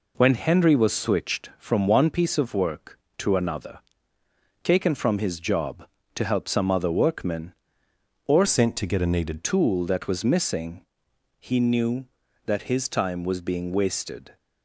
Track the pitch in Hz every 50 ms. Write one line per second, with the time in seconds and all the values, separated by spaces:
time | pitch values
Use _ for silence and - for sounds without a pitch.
0 | _ _ _ - 123 131 131 107 - 156 170 185 170 165 151 127 113 104 - -
1 | - - 104 85 - - - - - - - _ - - 123 104 101 95 104 123
2 | 151 160 - 175 170 160 - - 135 113 - 101 92 82 76 - _ - - _
3 | _ _ _ - - 104 95 92 90 87 78 76 - - - - _ _ _ _
4 | _ _ _ _ _ _ _ _ _ _ _ _ _ - 175 185 - 180 147 -
5 | - 120 104 98 107 95 87 85 80 - 101 82 78 69 - 90 - _ _ _
6 | _ _ _ - 113 98 110 95 - - - - 95 95 95 92 87 87 82 95
7 | 123 165 156 - - 90 82 82 80 85 - _ _ _ _ _ _ _ _ _
8 | _ _ _ _ _ - 139 175 196 190 - - 117 113 - - 104 87 101 92
9 | 87 87 87 87 85 80 80 82 - - - 196 170 120 95 90 90 87 92 92
10 | - - 92 87 - 117 160 185 - - - 82 82 82 85 92 _ _ _ _
11 | _ _ _ _ _ _ _ _ - - 131 123 123 120 120 120 117 117 120 131
12 | 131 _ _ _ _ _ _ _ _ - 104 101 - - 127 131 131 - - -
13 | 95 92 90 90 87 90 95 92 87 92 87 87 90 90 90 101 98 95 - -
14 | - - 64 60 64 - - _ _ _ _ _